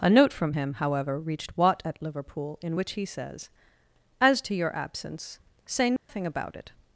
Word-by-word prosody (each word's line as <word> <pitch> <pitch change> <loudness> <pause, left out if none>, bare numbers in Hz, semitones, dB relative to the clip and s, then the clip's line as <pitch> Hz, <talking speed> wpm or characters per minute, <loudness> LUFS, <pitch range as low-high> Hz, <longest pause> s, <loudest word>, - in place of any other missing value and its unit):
A 180 - +6
note 270 +7 +9
from 155 -3 -2
him, 140 -2 -2
however, 140 -1 -1
reached 155 -1 -6
Watt 180 +2 +5
at 160 -1 -6
Liverpool, 150 -1 -7
in 165 -1 -3
which 185 +2 -2
he 200 -2 -4
says, - - -9 0.7
"As 265 0 +7
to 205 - -3
your 170 -3 -1
absence, - - -8 0.3
say 255 -2 +2
nothing 210 -7 -3
about 165 - -5
it. - - -15
165 Hz, 180 wpm, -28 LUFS, 150-200 Hz, 0.7 s, note